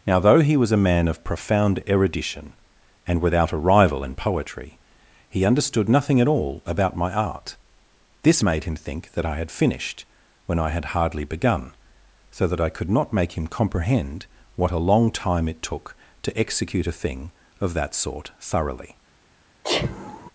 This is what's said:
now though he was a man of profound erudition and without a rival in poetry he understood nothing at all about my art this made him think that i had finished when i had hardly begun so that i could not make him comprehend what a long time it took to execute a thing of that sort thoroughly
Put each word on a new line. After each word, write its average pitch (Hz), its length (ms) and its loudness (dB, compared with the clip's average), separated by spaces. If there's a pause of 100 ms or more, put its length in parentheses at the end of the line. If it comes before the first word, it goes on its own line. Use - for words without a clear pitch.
now 92 140 4
though 107 220 6
he 147 160 4
was 117 140 2
a 104 140 4
man 87 220 4
of 80 160 -2
profound 104 640 0
erudition 95 640 0 (520)
and 87 160 0
without 85 300 2
a 85 60 -4
rival 82 460 4
in 65 120 -8
poetry - 640 -6 (500)
he 92 160 0
understood 113 440 2
nothing 139 300 4
at 123 80 4
all 85 380 -2
about 87 320 0
my 90 160 -2
art - 420 -4 (680)
this - 200 4
made 80 240 2
him 78 120 -4
think - 360 -10
that 82 120 -2
i 76 120 -2
had 80 140 -6
finished - 540 -2 (420)
when 85 120 0
i 80 120 0
had 80 160 -4
hardly 82 380 -2
begun 82 480 -2 (580)
so - 160 0
that 82 140 0
i 80 80 2
could 82 220 -6
not 135 220 0
make 90 200 0
him 80 140 -6
comprehend 90 800 -2 (280)
what 85 160 0
a 87 80 -2
long 104 320 4
time 85 380 0
it 80 140 -8
took - 340 -10 (260)
to - 160 -6
execute 92 480 -2
a 85 120 -6
thing 69 340 -8 (280)
of 87 140 -2
that 73 180 -4
sort 73 380 -8 (100)
thoroughly 73 560 -6 (1400)